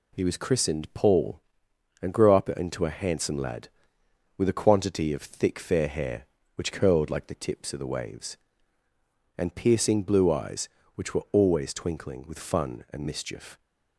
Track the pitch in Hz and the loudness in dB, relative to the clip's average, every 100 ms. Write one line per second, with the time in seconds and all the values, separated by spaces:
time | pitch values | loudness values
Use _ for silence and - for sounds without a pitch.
0 | _ - 90 - - 127 - 78 78 - | _ -4 -2 -2 -2 0 0 -4 -8 2
1 | 107 90 53 - _ _ _ _ _ _ | 4 4 2 -10 _ _ _ _ _ _
2 | 92 90 107 98 - - 87 - 80 73 | -6 4 6 6 4 -6 -6 -4 -4 -2
3 | 95 78 - 73 65 58 - _ _ _ | -4 -2 -4 -4 -4 -8 -14 _ _ _
4 | _ _ _ - 95 - - 101 95 - | _ _ _ -2 -2 4 6 6 4 -2
5 | 78 71 - - - - - 87 76 80 | -2 -4 -8 0 0 0 -2 0 0 -4
6 | 67 58 - _ _ - 87 - 101 82 | -6 -8 -14 _ _ -10 -8 2 4 4
7 | 76 71 - - - - - 69 65 64 | 2 -4 -8 -10 -8 -8 -10 -10 -6 -6
8 | 57 57 - - _ _ _ _ _ _ | -8 -12 -16 -16 _ _ _ _ _ _
9 | _ _ _ - 87 - 120 113 - 107 | _ _ _ -8 -6 -2 2 2 2 0
10 | 95 101 90 73 50 50 - _ _ - | 2 4 4 2 -4 -10 -12 _ _ -12
11 | - - - 104 98 80 67 - 90 78 | -6 -6 0 2 4 2 -2 -6 -6 -8
12 | - 64 73 78 - 90 69 60 - 71 | -10 -14 -14 -14 -2 -2 -2 -8 -12 -8
13 | 78 - - - - - _ _ _ | -6 -8 -12 -14 -16 -20 _ _ _